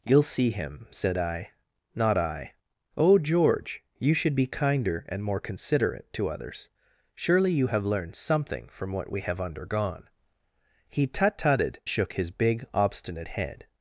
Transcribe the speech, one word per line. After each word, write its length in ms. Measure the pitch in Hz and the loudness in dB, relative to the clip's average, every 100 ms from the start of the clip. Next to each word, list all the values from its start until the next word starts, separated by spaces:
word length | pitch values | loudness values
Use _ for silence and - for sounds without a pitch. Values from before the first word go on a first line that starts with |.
"You'll 200 | - 139 | 6 6
see 260 | 147 - 123 | 6 2 0
him?" 380 | 98 73 71 - | 0 -6 -8 -14
said 280 | - 95 90 | -2 0 0
I. 340 | 85 85 - _ _ _ _ | -2 -4 -10 _ _ _ _
"Not 240 | - 110 95 | 0 2 2
I." 360 | 82 76 69 _ _ _ _ - | 0 -4 -10 _ _ _ _ 2
"Oh, 220 | 165 196 | 6 6
George! 640 | 151 170 151 - - - _ _ | 4 4 4 2 -4 -14 _ _
You 160 | 131 | 0
should 200 | 160 165 | 2 2
be 120 | 135 127 | 2 0
kinder 580 | - 143 139 101 85 - | 0 0 2 0 -2 -4
and 160 | 98 | -6
more 160 | 104 98 | -2 -2
considerate 720 | - 95 - 147 113 - - | -4 -8 0 2 2 -2 -10
to 140 | - 95 | -4 -4
others. 420 | 78 60 - - _ _ _ _ | -4 -10 -12 -20 _ _ _ _
Surely 380 | - - 185 185 | -6 2 2 4
you 160 | 160 127 | 2 2
have 180 | 110 | 2
learned 300 | 101 104 85 | 0 0 -2
something 520 | - - 156 143 64 57 | -6 0 0 0 -8 -10
from 220 | - 95 | -10 -6
what 200 | 95 - | -4 -4
we 100 | 98 | -6
have 180 | - 90 | -4 -4
undergone." 680 | 92 76 92 107 101 82 - _ _ _ _ _ _ _ _ | -6 -8 -4 -2 -2 -6 -18 _ _ _ _ _ _ _ _
He 160 | - | -2
tut 340 | 139 - 196 - | -2 2 0 2
tutted 420 | 151 131 76 - - | 0 2 0 -4 -6
shook 240 | - 95 | -2 -2
his 180 | - 85 | -2 -4
big, 340 | - 113 113 - | 0 0 0 -4
obstinate 560 | - 101 - - 82 82 | 0 0 -2 -10 -10 -8
head. 380 | - 80 - - _ | -6 -6 -8 -20 _